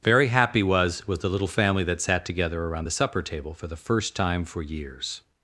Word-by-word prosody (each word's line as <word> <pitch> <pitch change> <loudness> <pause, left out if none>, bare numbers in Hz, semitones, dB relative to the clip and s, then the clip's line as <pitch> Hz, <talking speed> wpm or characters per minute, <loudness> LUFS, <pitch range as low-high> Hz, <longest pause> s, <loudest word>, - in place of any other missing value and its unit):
Very 130 +5 +6
happy 120 -3 +4
was 90 0 +2
was 95 -3 -2
the 100 - -2
little 100 +1 -1
family 95 +1 +2
that 90 0 -2
sat 90 -1 +1
together 85 -2 -2
around 80 -1 -5
the 80 - -6
supper - - 0
table 75 +1 -8
for 85 +1 -11
the 80 - -10
first 110 +6 -1
time 90 -2 0
for 85 +1 -8
years. 75 -4 -7
90 Hz, 220 wpm, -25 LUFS, 85-100 Hz, -, Very